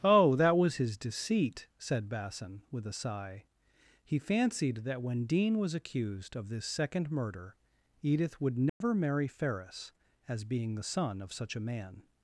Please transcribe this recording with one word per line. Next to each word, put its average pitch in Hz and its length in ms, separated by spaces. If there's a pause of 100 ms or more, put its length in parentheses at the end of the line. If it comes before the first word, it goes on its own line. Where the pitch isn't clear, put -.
"Oh, 190 320
that 165 220
was 175 200
his 113 200
deceit," - 680 (100)
said 110 320
Basson, 101 520 (100)
with 117 160
a 101 60
sigh. 101 500 (580)
"He 151 160
fancied 196 680
that 127 160
when 120 240
Dean 208 320
was 185 160
accused 110 640
of 104 100
this 113 180
second 156 460
murder 98 460 (440)
Edith 151 380
would 131 180
never 180 360
marry 147 340
Ferris, 98 640 (340)
as 110 200
being 113 300
the 107 140
son 113 300
of 95 140
such - 200
a 110 120
man. 104 380 (200)